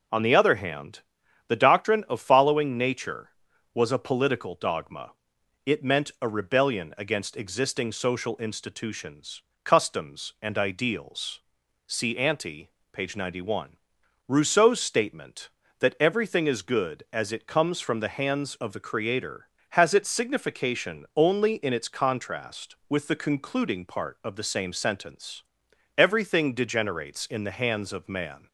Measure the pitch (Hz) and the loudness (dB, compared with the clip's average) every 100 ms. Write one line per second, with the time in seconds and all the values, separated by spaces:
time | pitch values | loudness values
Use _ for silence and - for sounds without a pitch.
0 | _ 110 113 156 214 113 87 71 71 - | _ 0 6 6 6 2 -2 -8 -14 -20
1 | _ _ _ _ _ 113 135 180 - 220 | _ _ _ _ _ 6 8 8 4 0
2 | - 120 - 131 143 151 147 120 127 123 | 0 -6 6 8 8 4 0 0 -2 -2
3 | - 62 - _ _ _ _ 117 117 127 | -8 -10 -16 _ _ _ _ 0 2 2
4 | - 127 135 123 98 85 101 82 - 82 | 0 0 2 0 -6 -4 -2 -2 -6 -14
5 | 58 _ _ _ _ _ - 151 127 139 | -14 _ _ _ _ _ -2 -2 2 0
6 | 147 _ 120 107 92 131 139 107 80 - | 0 _ -4 -4 2 2 4 0 -6 -12
7 | 98 104 - - 98 95 135 - 117 - | -4 -4 -4 -10 -8 -4 -2 -2 -4 -2
8 | 127 123 123 107 113 - 104 - 113 101 | -2 -2 -4 -6 -8 -8 -12 -8 -8 -8
9 | 80 73 - - _ _ - 165 - 98 | -12 -16 -18 -18 _ _ 4 4 4 -6
10 | 76 73 - _ 107 104 101 92 123 92 | -8 -12 -14 _ -6 -2 -2 -2 -4 -4
11 | - - - - _ _ _ _ _ - | -8 -12 -12 -12 _ _ _ _ _ -6
12 | 120 110 139 156 87 76 80 _ _ - | -4 -2 -2 -2 -8 -12 -18 _ _ -8
13 | 92 104 92 90 92 101 69 _ _ _ | -8 -6 -6 -6 -4 -6 -6 _ _ _
14 | _ _ - 139 143 202 226 247 - 123 | _ _ 0 2 4 6 6 6 0 0
15 | 107 80 67 - - _ _ _ 127 - | 0 -8 -18 -18 -20 _ _ _ -2 2
16 | 156 208 220 185 151 120 - 117 85 76 | 2 2 -2 0 0 -2 0 0 0 -6
17 | - 113 107 110 - 156 165 175 - 113 | -8 -6 -4 -6 -2 0 0 -2 -4 -2
18 | 107 - 139 143 139 - 117 101 - 117 | -4 -4 -2 -2 -4 -8 -10 -10 -6 -4
19 | 110 127 87 58 - _ _ - 170 202 | -2 -4 -6 -14 -20 _ _ 4 6 6
20 | 190 - 240 285 - - 131 120 - 78 | 2 -4 -2 -4 -4 -4 -4 -4 -8 -10
21 | 76 - 165 202 214 220 139 120 - - | -6 2 4 4 0 0 -2 -2 -6 0
22 | 135 127 - 76 64 - - - _ 147 | 0 0 -6 -10 -10 -16 -18 -20 _ -4
23 | - 156 - 143 - 254 226 95 90 - | -2 -4 0 -2 -2 -4 -2 -4 -6 -6
24 | 76 - 113 98 104 110 92 87 117 104 | -6 -8 -10 -8 -6 -4 -4 -2 -4 -4
25 | 80 69 - - _ _ _ _ _ - | -10 -16 -16 -18 _ _ _ _ _ 4
26 | 185 220 202 175 147 123 117 117 107 82 | 4 4 0 0 0 0 -2 0 -2 -4
27 | 73 - - 117 101 98 123 107 98 95 | -8 -10 -8 -6 -6 -4 -2 -2 -4 -10
28 | - 95 80 71 _ | -8 -6 -6 -10 _